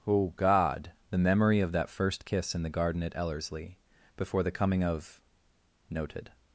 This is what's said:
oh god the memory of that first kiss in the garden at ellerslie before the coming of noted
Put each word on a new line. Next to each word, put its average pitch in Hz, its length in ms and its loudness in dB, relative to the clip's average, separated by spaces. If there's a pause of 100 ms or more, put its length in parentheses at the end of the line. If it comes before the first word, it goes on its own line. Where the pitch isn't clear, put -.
oh 101 300 2
god 87 560 2 (180)
the 92 80 0
memory 104 400 4
of 87 140 0
that 85 160 0
first - 360 -4
kiss - 300 -4
in 85 80 -4
the 80 80 -4
garden 85 320 -2
at 85 140 -6
ellerslie 80 640 -6 (360)
before 92 300 -2
the 90 80 0
coming 95 320 0
of 80 360 -4 (680)
noted 80 440 -8 (240)